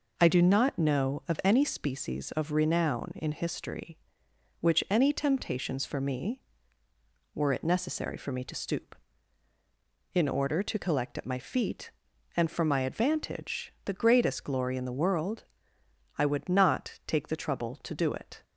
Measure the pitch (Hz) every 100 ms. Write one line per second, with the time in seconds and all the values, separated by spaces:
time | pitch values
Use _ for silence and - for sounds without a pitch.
0 | _ _ 170 175 175 202 262 - 156 143
1 | 135 143 - 165 196 233 285 - 139 131
2 | - 135 - - 151 151 156 170 165 120
3 | - - 156 151 170 - - - - 160
4 | _ _ _ _ _ _ 170 160 - 220
5 | 277 294 294 269 - 127 - 135 - 143
6 | 139 127 196 262 _ _ _ _ _ _
7 | _ _ _ - 147 135 165 180 - -
8 | - 139 - 127 127 - - 143 _ -
9 | _ _ _ _ _ _ _ _ _ _
10 | _ 180 147 139 135 165 202 196 190 143
11 | 123 - 120 127 - 254 196 190 - _
12 | _ _ _ - 165 - 160 139 131 -
13 | 254 311 - - - - - _ - 190
14 | 226 247 170 - - 131 127 131 127 127
15 | 180 180 170 220 _ _ _ _ _ _
16 | _ - 147 143 - 185 175 131 - -
17 | - 151 - 160 - 135 117 131 - 151
18 | 160 - - - _